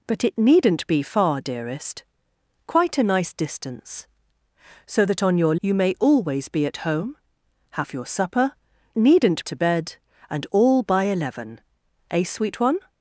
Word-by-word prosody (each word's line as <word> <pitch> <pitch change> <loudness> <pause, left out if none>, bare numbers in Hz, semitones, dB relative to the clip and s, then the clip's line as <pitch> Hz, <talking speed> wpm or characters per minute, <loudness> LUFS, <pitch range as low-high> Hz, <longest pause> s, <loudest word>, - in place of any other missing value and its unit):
"But 225 0 -3
it 235 - 0
needn't 225 - +4
be 150 -4 +1
far, 165 -5 0
dearest. 125 +2 -8 0.6
Quite 335 -1 +2
a 265 - +4
nice 190 -5 0
distance; 135 -5 -9 0.8
so 210 - +2
that 200 0 -1
on 185 -2 +3
your 160 -2 +2
you 200 +1 -1
may 190 -1 +1
always 150 - +2
be 150 -2 -1
at - - -6
home, 165 - -4 0.6
have - - -6
your 125 -4 -8
supper, 250 - -1 0.4
needn't 230 - +4
to - - -7
bed, 170 -1 -1 0.3
and 150 -2 -6
all 255 +5 +4
by 190 -2 +1
eleven. 125 - -5 0.5
Eh, 170 +1 +1
sweet 210 +4 -5
one?" 260 +9 +2
185 Hz, 150 wpm, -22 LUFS, 150-225 Hz, 0.8 s, needn't